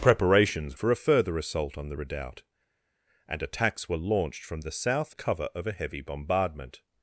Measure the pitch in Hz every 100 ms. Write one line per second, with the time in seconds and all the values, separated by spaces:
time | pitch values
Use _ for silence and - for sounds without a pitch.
0 | 131 117 92 98 101 82 76 - 113 120
1 | - 143 92 82 - 80 73 76 73 73
2 | 69 71 65 - _ _ _ _ _ _
3 | _ _ - 78 71 - 113 - - 82
4 | 90 104 78 - - 80 78 - 123 135
5 | 156 - - 87 76 87 95 98 73 73
6 | 67 73 73 92 92 73 64 - _ _